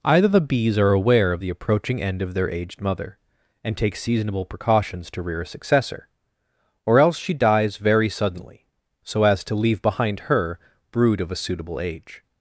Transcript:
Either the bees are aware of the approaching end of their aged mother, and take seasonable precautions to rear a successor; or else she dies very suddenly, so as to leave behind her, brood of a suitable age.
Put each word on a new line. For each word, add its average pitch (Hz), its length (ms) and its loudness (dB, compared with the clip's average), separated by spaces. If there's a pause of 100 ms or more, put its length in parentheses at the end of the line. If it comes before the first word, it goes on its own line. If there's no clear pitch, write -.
Either 165 240 4
the 202 140 4
bees 113 380 0
are 101 140 6
aware 101 380 4
of 87 100 -4
the 92 100 -6
approaching 107 520 -2
end 92 220 -4
of 90 100 -6
their 92 160 -2
aged 87 320 -8
mother, 95 380 -6 (460)
and 110 120 -4
take 104 200 -2
seasonable 104 480 -2
precautions 104 680 -2
to 90 120 -10
rear 85 180 -6
a 82 60 -8
successor; - 600 -2 (800)
or 117 140 6
else 160 180 4
she - 160 -6
dies 107 440 2
very 107 320 2
suddenly, 90 580 -6 (360)
so 107 200 -2
as 101 200 4
to - 120 -4
leave 110 260 0
behind 107 400 -2
her, 87 380 -2 (320)
brood 117 280 2
of 87 120 -4
a 92 40 -6
suitable 82 460 -8
age. 82 420 -10 (180)